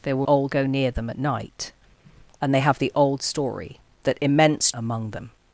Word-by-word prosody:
They 140 - -2
will 135 +1 -2
old 140 0 +2
go 140 -2 0
near 135 -1 0
them 115 0 -7
at 115 - -9
night, 140 0 -5 0.7
and 140 -1 0
they 135 - +4
have 140 -2 +2
the 135 - -2
old 140 -2 +2
story 135 -6 -4 0.2
that - - 0
immense 150 +1 +4
among 115 -2 -6
them. 125 +3 -12
135 Hz, 195 wpm, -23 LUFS, 125-140 Hz, 0.7 s, they